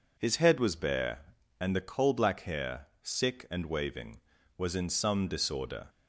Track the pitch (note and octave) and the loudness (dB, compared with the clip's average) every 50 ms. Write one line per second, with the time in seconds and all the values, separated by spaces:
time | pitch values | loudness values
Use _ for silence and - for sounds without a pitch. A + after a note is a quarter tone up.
0 | _ _ _ _ - A#2 - - D#3+ E3+ D#3 B2+ B2 G#2 D#2+ D#2+ E2 D2 C#2 C2 | _ _ _ _ -2 -2 2 6 6 6 6 6 4 0 2 0 0 0 0 0
1 | B1+ A#1+ A1+ - - - - _ _ _ _ _ F2+ F#2+ F#2+ F#2+ - - - - | 0 -2 -4 -8 -14 -20 -20 _ _ _ _ _ -2 0 0 0 -2 -2 -2 2
2 | C3+ C#3 C3 A#2 A2+ G2+ F#2 - - - E2 D2 C2+ B1+ B1+ B1+ - _ _ _ | 2 2 4 4 2 2 2 0 -6 -4 -4 -2 -2 -4 -6 -8 -12 _ _ _
3 | _ - - - C3 B2+ B2+ - - - E2+ F2+ E2 D2+ D#2+ D2+ D2 C#2 - C2 | _ -10 -4 0 0 0 -2 -4 -10 -6 -4 -4 -2 -2 -2 -2 -2 -2 -4 -8
4 | A#1 A1 A1 - _ _ _ _ _ _ _ - F#2 F2+ E2+ F#2 F2+ E2+ - - | -12 -12 -16 -18 _ _ _ _ _ _ _ -4 -4 -2 0 -2 -2 0 -2 0
5 | - G#2+ G2+ G2 F#2+ E2+ - D#2 - - D2 C2+ C2 B1+ C2 G#1+ - - _ _ | 0 2 2 2 0 0 -2 -2 -2 -2 -2 -4 -4 -4 -6 -10 -10 -14 _ _
6 | _ | _